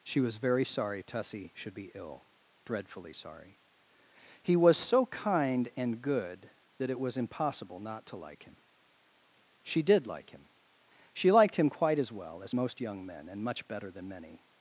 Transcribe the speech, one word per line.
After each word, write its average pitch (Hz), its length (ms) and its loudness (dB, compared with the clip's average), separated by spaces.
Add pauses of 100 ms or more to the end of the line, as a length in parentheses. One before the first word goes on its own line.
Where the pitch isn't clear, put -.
She - 160 0
was 117 180 2
very 127 280 2
sorry 101 380 -4
Tussie 104 500 -8
should - 200 -12
be 95 200 -12
ill, 80 320 -12 (400)
dreadfully 101 480 -6
sorry. 80 460 -16 (840)
He 175 140 4
was 170 220 8
so 254 280 4
kind 135 720 2
and 120 260 -2
good 98 480 -4 (280)
that 131 120 -2
it 127 100 -4
was 127 180 -2
impossible 113 640 -4
not 110 280 -10
to - 80 -12
like 76 280 -14
him. 104 120 -20 (1040)
She - 200 0
did 156 260 4
like 78 220 -10
him. - 180 -20 (640)
She 185 200 4
liked 214 240 8
him 156 120 6
quite 156 300 2
as 127 140 -2
well 87 300 -12
as 98 140 -4
most 123 260 0
young 101 260 -6
men 80 220 -12
and 101 160 -8
much 120 240 -6
better 104 220 -8
than 92 180 -12
many. 85 360 -16 (180)